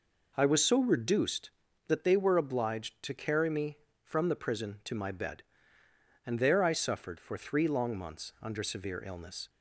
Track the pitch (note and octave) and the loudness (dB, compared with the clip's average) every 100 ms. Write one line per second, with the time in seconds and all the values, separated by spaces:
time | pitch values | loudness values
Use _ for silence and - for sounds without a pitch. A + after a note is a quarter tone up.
0 | _ _ _ - C#3 D3+ - B3+ B3+ D3 | _ _ _ 2 4 4 4 4 4 2
1 | A2+ G3+ D3+ - - _ _ _ - D#3 | 2 2 2 -4 -10 _ _ _ -2 0
2 | F#3 G3 F#3+ F3+ C#3+ B2+ A2 A2 A2 _ | 4 4 4 2 2 -2 0 -2 -8 _
3 | - - - D3+ D#3+ D3+ D3+ D3 _ _ | -12 -6 0 2 2 0 -4 -8 _ _
4 | _ D#3+ F3 D3+ - A2 G#2+ G2+ - A2+ | _ -2 0 0 -2 -2 -4 -8 -8 -4
5 | G2 F2+ F2+ D2 _ _ _ _ _ _ | -4 -4 -8 -8 _ _ _ _ _ _
6 | _ _ - A#2 C3 F#3+ F3 D#3+ - G2+ | _ _ -6 2 4 4 4 0 -2 -4
7 | - E2+ - G2+ - D3 D#3+ C#3 A#2+ G#2 | -6 -12 -10 -10 -2 0 2 2 0 -2
8 | E2+ D#2+ - _ A2+ G#2+ G2 G#2 F#2+ F2+ | -6 -10 -14 _ -8 -6 -6 -6 -6 -6
9 | G2 F2 E2+ - - _ | -8 -10 -10 -14 -16 _